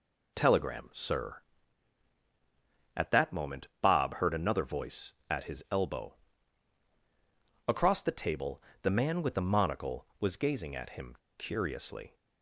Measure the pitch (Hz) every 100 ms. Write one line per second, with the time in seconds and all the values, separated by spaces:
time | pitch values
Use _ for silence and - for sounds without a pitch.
0 | _ _ _ - 143 92 71 57 - -
1 | - 71 55 - _ _ _ _ _ _
2 | _ _ _ _ _ _ _ _ _ -
3 | - 117 160 87 71 67 - _ 98 85
4 | 67 - 87 80 90 104 67 73 64 -
5 | - _ _ 71 - 71 - 98 87 64
6 | 50 - _ _ _ _ _ _ _ _
7 | _ _ _ _ _ _ - 113 175 202
8 | - - 90 76 69 69 - - 95 101
9 | 143 175 147 - 92 104 90 69 67 64
10 | - _ 101 - 143 135 78 67 60 -
11 | 62 65 _ - - 110 87 64 - -
12 | - _ _ _